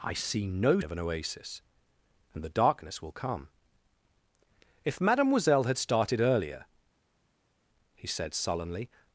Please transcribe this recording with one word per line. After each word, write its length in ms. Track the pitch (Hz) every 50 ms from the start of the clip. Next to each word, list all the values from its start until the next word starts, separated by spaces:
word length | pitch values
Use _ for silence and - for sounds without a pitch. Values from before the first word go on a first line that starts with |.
| -
"I 100 | - 90
see 340 | - - - - 110 101
no 340 | 95 92 92 107 135 170 202
of 80 | 120 78
an 80 | 85 87
oasis, 600 | 85 85 82 82 80 - - - - - - - _ _ _ _ _ _ _ _ _ _ _ _ _ _
and 100 | - 80
the 60 | 78 80
darkness 520 | - 110 113 139 - - - 80 - -
will 120 | 80 78
come." 360 | - - - 131 117 78 65 - _ _ _ _ _ _ _ _ _ _ _ _ _ _ _ _ _ _ _ _ _ _ _ _ _ _ _
"If 160 | 151 - -
Mademoiselle 640 | 180 202 240 269 277 269 277 240 165 160 143 135 123
had 120 | 120 127
started 440 | - - - 123 110 107 - 123 110
earlier" 460 | 117 127 131 110 85 73 69 64 - _ _ _ _ _ _ _ _ _ _ _ _ _ _ _ _ _ _ _ _ _ _ _ _ _ _
he 120 | _ -
said 280 | 92 - - 85 78 -
sullenly. 560 | - - - 87 85 82 85 87 95 120 - _ _ _ _